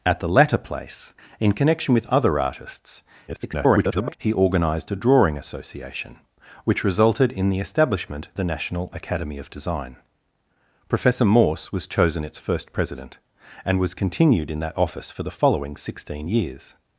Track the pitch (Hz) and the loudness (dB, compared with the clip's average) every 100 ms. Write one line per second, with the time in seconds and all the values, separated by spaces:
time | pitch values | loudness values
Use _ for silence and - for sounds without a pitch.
0 | 90 87 85 98 147 110 - 69 - - | 0 0 2 4 4 2 -2 -10 -10 -16
1 | - _ - - 107 101 143 160 - 120 | -18 _ -20 0 0 2 2 2 2 0
2 | - 135 117 73 67 - - - - - | 2 2 2 2 -2 -6 -16 -18 -18 -20
3 | _ _ - - - 151 139 104 98 98 | _ _ -14 -10 -6 0 4 4 4 -2
4 | 123 - 110 107 95 87 82 80 - 98 | -6 -4 -2 2 2 4 2 0 -4 -2
5 | 117 139 90 73 - 69 - 69 64 - | 4 6 4 2 -8 -12 -12 -12 -12 -12
6 | 57 - _ _ - - - 104 104 90 | -14 -18 _ _ -20 -6 -2 0 0 4
7 | 110 110 131 95 98 95 98 - 151 95 | 4 4 0 2 0 0 -2 0 2 0
8 | - 76 - - 90 76 - 87 90 - | -4 -10 -10 -4 -2 -2 -4 -4 -6 -10
9 | - 82 76 71 69 71 90 80 65 64 | -6 -4 -4 -8 -10 -8 -4 -4 -6 -14
10 | _ _ _ _ _ _ _ _ _ 113 | _ _ _ _ _ _ _ _ _ 0
11 | 131 - 107 113 87 78 - 95 - - | 2 2 4 4 4 0 -6 -8 -4 0
12 | 85 80 76 - - 85 - - 82 65 | 0 0 -8 -10 -4 -4 -4 -6 -6 -6
13 | 67 - _ _ - - - 95 90 - | -14 -20 _ _ -20 -8 -2 0 0 -2
14 | 95 - 165 98 73 78 80 - 90 - | -4 2 2 2 0 -6 -6 -2 -2 -2
15 | - - 80 - - 85 71 73 - - | -12 -4 -4 0 0 0 -4 -8 -10 -10
16 | - 73 78 110 78 67 - _ _ | -10 -8 -2 0 -2 -8 -18 _ _